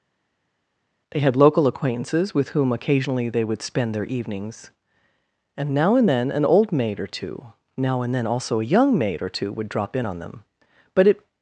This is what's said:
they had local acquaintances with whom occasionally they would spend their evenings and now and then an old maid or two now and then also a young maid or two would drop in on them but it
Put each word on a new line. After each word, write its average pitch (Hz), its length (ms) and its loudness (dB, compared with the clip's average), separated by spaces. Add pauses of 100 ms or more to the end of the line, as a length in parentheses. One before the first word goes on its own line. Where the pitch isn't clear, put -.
(1120)
they - 80 -2
had 135 160 2
local 147 320 6
acquaintances 131 680 -2
with 135 160 0
whom 135 220 0
occasionally 127 580 0
they 117 140 0
would 110 180 -4
spend 117 320 -4
their 107 120 -4
evenings 110 680 -8 (840)
and 143 180 -4
now 160 220 2
and 247 140 4
then 127 240 0
an 147 140 0
old 208 260 4
maid 113 260 -2
or 98 80 -6
two 98 460 -12 (240)
now 131 260 -2
and 123 120 -4
then 123 120 -2
also 117 340 -2
a 110 100 -4
young 240 280 4
maid 98 240 -2
or 92 80 -4
two 104 220 -6
would 110 160 -8
drop 104 280 -4
in 123 100 -2
on 90 160 -6
them - 240 -16 (500)
but 190 140 6
it 196 120 2 (220)